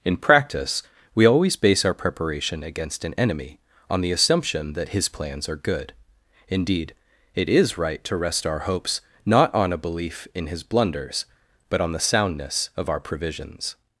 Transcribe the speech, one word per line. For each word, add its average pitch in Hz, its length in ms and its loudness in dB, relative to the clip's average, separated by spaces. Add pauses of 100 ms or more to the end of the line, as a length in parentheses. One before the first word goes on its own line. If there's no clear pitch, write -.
In 92 140 0
practice 139 640 2 (320)
we 110 120 6
always 156 300 6
base 101 300 4
our 92 80 4
preparation 80 680 -4
against 80 420 -8
an 82 100 -6
enemy 78 440 -2 (300)
on 92 120 0
the 90 100 0
assumption 82 640 0
that 80 160 -4
his 95 200 0
plans 73 380 -8
are 80 80 -6
good; 78 380 -4 (540)
indeed, 90 480 -2 (400)
it 95 140 0
is 165 280 4
right 80 280 -4
to 104 100 -2
rest 85 300 -2
our 78 140 0
hopes - 420 -4 (240)
not 120 280 4
on 95 180 2
a 87 60 -2
belief 85 560 -6
in 82 140 -6
his 80 160 -8
blunders, 80 600 -2 (440)
but - 120 0
on 85 100 0
the 80 80 -4
soundness 85 760 0
of 90 140 -4
our 73 100 0
provisions. 76 760 -8 (240)